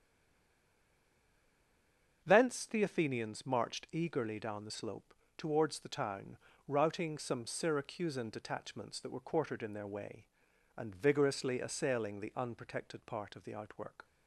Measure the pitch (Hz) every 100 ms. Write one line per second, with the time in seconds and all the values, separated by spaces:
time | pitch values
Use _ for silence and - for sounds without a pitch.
0 | _ _ _ _ _ _ _ _ _ _
1 | _ _ _ _ _ _ _ _ _ _
2 | _ _ 160 208 254 - - 220 196 -
3 | 151 123 110 107 135 127 117 - - 160
4 | 165 143 110 107 113 104 107 - 110 104
5 | _ - _ - 160 151 156 - - -
6 | 117 98 113 123 - - - 139 160 -
7 | 165 151 - 131 117 - 170 147 - -
8 | 175 131 113 120 - 131 - 117 107 -
9 | 127 127 - 165 135 113 110 104 104 101
10 | 104 - - _ _ _ _ - 117 90
11 | 139 143 139 - 135 127 - - 147 123
12 | 104 101 101 - 123 113 117 131 - -
13 | - 113 101 110 117 107 107 - 104 -
14 | - _